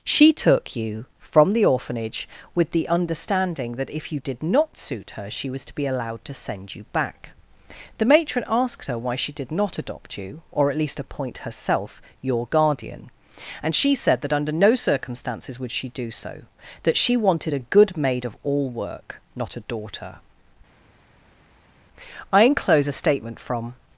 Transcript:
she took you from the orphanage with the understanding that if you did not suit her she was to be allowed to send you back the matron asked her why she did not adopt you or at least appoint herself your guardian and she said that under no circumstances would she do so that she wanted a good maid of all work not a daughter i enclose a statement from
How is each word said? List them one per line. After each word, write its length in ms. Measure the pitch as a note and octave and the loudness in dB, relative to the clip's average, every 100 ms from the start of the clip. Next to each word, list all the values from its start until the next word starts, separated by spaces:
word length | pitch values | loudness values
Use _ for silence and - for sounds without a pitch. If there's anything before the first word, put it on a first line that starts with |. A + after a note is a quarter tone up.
she 300 | - - D4+ | 0 6 6
took 420 | D4+ F3 C3+ - | 8 4 4 2
you 300 | A#2+ A2 A2 A#2 _ | -6 -4 -6 -10 _
from 320 | - D#3 D#3+ | 4 6 6
the 140 | A3 | 6
orphanage 640 | F#3+ B2+ - A#2+ A2+ - - - - | 4 2 -2 -6 -4 -6 -10 -16 -6
with 160 | - E3 | 0 2
the 160 | E3+ D3+ | 0 0
understanding 840 | E3+ E3+ D#3+ - F#3+ F#3 D#3+ A#2+ | 0 0 -2 0 0 -2 -4 -6
that 160 | A#2+ C3+ | -6 -6
if 220 | D#3 - | -6 -6
you 80 | D3 | -6
did 240 | - B2+ | -4 -4
not 340 | D#3 B3 D#4+ - | 0 0 0 -6
suit 340 | - A2+ - | -8 -8 -8
her 180 | - G2+ | -10 -10
she 200 | - C3+ | -8 -6
was 140 | C3 | -8
to 100 | - | -8
be 100 | - | -4
allowed 380 | C#3 C3 A2+ A#2 | -2 -2 -4 -8
to 80 | - | -8
send 420 | C3+ - G2+ G2 | -6 -6 -8 -10
you 100 | - G#2 | -14 -6
back 380 | E3 B2+ - - - _ - - - - - | -4 -4 -8 -20 -20 _ -20 -20 -20 -20 -2
the 80 | |
matron 380 | A3+ D#4 D4+ B3 - | 4 6 4 -6 -2
asked 380 | A3+ B3+ - - | 0 0 -2 -2
her 100 | A#2 | -4
why 180 | A#2+ | -4
she 160 | B2+ - | -4 -4
did 200 | C#3+ B2+ | -6 -4
not 260 | E3 G3+ - | -2 -2 -2
adopt 400 | - E2 - - | -6 -12 -10 -10
you 240 | F#2+ D3 _ | -10 -12 _
or 180 | - C#3+ | 0 0
at 80 | C#3+ | 2
least 220 | D#3 - | -2 -2
appoint 400 | C3+ - C3 - | -6 -8 -8 -8
herself 600 | B2 - - C#3+ G2+ - - _ | -6 -4 0 -2 -4 -14 -20 _
your 260 | C3 A#2+ A#2+ | -2 -2 0
guardian 600 | D#3 D#3 C#3+ A2+ A2 - _ _ - - - | 2 2 0 -8 -14 -16 _ _ -20 -16 -6
and 140 | D#3+ D#3+ | 0 2
she 180 | C#4 | 2
said 280 | C#4 - B2+ | 2 2 2
that 120 | D3 | 0
under 180 | D3 D3+ | -2 0
no 220 | D#3 G3+ | 4 4
circumstances 840 | B3 - C#3+ - A#2+ - A2+ - B2 | 4 0 0 -2 -6 -6 -8 -10 -10
would 120 | B2 | -6
she 180 | - B2+ | -6 -6
do 200 | - A#2 | -8 -8
so 340 | - G2 G2 A2+ _ - - | -8 -10 -12 -18 _ -20 -2
that 120 | - - | 0 4
she 220 | - B3 | 4 4
wanted 360 | G#3 E3 - | 2 2 0
a 60 | C#3+ | -2
good 380 | B2 G3+ G#3 E3 | 4 6 6 4
maid 280 | C#3 B2+ | 0 0
of 120 | A#2+ - | -4 -6
all 240 | C#3+ C#3+ C3+ | -2 0 0
work 520 | A#2+ F#2+ E2 - - _ | -4 -6 -8 -14 -18 _
not 220 | - A2+ A#2+ | -8 -6 -6
a 100 | - | -6
daughter 540 | A#2 G#2+ - F#2 F#2+ _ _ _ _ - _ _ _ _ _ _ _ _ _ _ _ _ - - - - | -8 -6 -10 -12 -16 _ _ _ _ -20 _ _ _ _ _ _ _ _ _ _ _ _ -20 -18 -18 2
i 100 | G3 | 6
enclose 420 | A#3+ D4 - D#3 C#3+ | 6 4 4 4 4
a 60 | |
statement 480 | - E3+ C#3 A2+ A2 | 2 2 0 -4 -12
from 360 | - A#2+ A#2 B2 _ | -6 -6 -6 -12 _